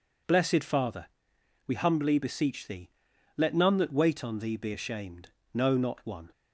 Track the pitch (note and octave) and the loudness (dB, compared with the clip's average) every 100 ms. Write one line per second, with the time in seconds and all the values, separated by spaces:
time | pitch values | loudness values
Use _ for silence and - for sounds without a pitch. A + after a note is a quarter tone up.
0 | _ _ - F3+ E3+ E3 - C#3+ B2+ F#2+ | _ _ 2 2 4 0 2 0 0 -6
1 | - _ _ _ _ _ - B2+ F3 D#3+ | -16 _ _ _ _ _ -6 0 2 2
2 | D3 D3 C3+ - C#3+ - - F#2 F2 _ | 2 2 0 -2 -2 -2 -12 -12 -12 _
3 | _ _ _ - D#3 E3 F#3 G3 E3 C3+ | _ _ _ -2 0 4 4 4 2 2
4 | E3 D3 A#2+ G#2+ A2 A2 A2 G2+ - A2 | 2 0 -6 -6 -4 -4 -6 -6 -6 -8
5 | G2 E2+ F2 _ _ A#2 C3 C3 B2+ - | -8 -14 -20 _ _ 0 2 2 0 -4
6 | - F2+ E2 _ _ | -8 -10 -12 _ _